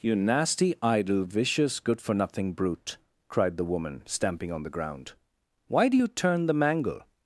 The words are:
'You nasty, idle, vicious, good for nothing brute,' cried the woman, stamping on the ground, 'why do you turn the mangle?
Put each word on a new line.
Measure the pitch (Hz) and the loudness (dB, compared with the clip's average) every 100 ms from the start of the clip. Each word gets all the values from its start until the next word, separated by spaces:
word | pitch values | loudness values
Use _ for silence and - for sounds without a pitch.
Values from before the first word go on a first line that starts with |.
'You | 113 | 0
nasty, | 104 101 131 160 - 185 - | 2 2 2 0 0 0 2
idle, | 117 110 95 98 | 2 2 2 0
vicious, | 90 104 127 - 147 - | 0 -2 0 0 0 0
good | - 113 | -2 -2
for | - | 0
nothing | 101 95 - 95 | 0 0 -2 -6
brute,' | 85 92 82 - - _ _ _ | -2 -2 -2 -8 -14 _ _ _
cried | - 92 85 | 0 0 0
the | |
woman, | 85 87 80 67 | -2 -2 -4 -10
stamping | - - 101 87 87 | -10 -4 -4 -4 -6
on | 82 | -6
the | 76 | -8
ground, | 80 78 69 65 - _ _ _ _ _ | -6 -8 -8 -16 -20 _ _ _ _ _
'why | 143 254 | 2 4
do | |
you | 254 247 | 4 2
turn | - 180 175 | 0 0 2
the | 165 | 2
mangle? | 151 147 160 113 - - _ | 4 4 2 -2 -4 -14 _